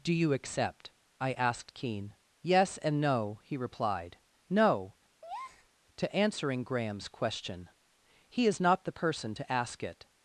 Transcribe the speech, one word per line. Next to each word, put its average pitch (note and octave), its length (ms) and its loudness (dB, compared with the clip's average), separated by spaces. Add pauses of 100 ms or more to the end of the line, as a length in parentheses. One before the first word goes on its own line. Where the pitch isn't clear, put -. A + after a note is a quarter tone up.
"Do F3 100 2
you E3 200 4
accept?" - 560 -2 (300)
I C3+ 140 0
asked B2 420 0
Keene. G#2 400 -6 (260)
"Yes F#3 380 4
and D3 200 0
no!" A#2+ 440 0
he - 120 -8
replied. G#2+ 640 -4 (320)
"No! E3+ 460 2 (1000)
to - 180 -4
answering D#3 480 0
Graham's G#2+ 460 -4
question. F#2 600 -6 (600)
He B3 180 2
is G3 140 2
not F#3 240 4
the E3+ 80 -4
person C#3+ 420 -2
to - 180 -8
ask B2 320 -2
it. F2 240 -10 (180)